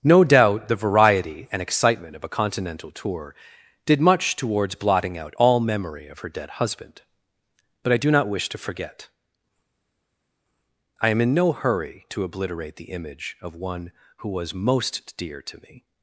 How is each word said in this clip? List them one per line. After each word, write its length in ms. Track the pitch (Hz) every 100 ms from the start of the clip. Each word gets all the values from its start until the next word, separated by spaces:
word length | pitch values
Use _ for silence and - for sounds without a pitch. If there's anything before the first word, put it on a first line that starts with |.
"No 200 | 139 180
doubt 440 | 160 135 110 104 -
the 80 |
variety 720 | 107 107 104 107 98 82 78 -
and 100 | 95
excitement 540 | 90 - 120 117 85
of 80 | 78
a 60 | -
Continental 600 | - 107 101 90 80 78
tour 460 | - 107 87 76 - - - _ _
did 160 | - 147
much 340 | 165 180 -
towards 380 | - 120 104 98
blotting 440 | - 101 92 90 85
out 180 | 76 -
all 240 | 123 123
memory 480 | 113 107 90 73 73
of 120 | 76
her 100 | 87
dead 220 | 80 73
husband. 500 | - 113 - 76 - _ _ _ _ _ _ _ _
But 80 | 123
I 60 | 120
do 120 | 143
not 180 | 147 104
wish 200 | 98 -
to 80 | -
forget. 500 | - 90 85 - - _ _ _ _ _ _ _ _ _ _ _ _ _ _ _ _ _ _ _
I 80 | 113
am 120 | 110
in 120 | 120
no 200 | 151 180
hurry 520 | 143 131 98 73 76 _
to 140 | -
obliterate 520 | 92 92 95 85 78 -
the 160 | 82
image 460 | 90 80 71 - -
of 140 | 90 85
one 360 | 92 87 87 _ _ _
who 120 | 107
was 240 | 92 85
most 600 | 90 107 131 - - - -
dear 260 | 85 71
to 200 | - -
me." 240 | - - _ _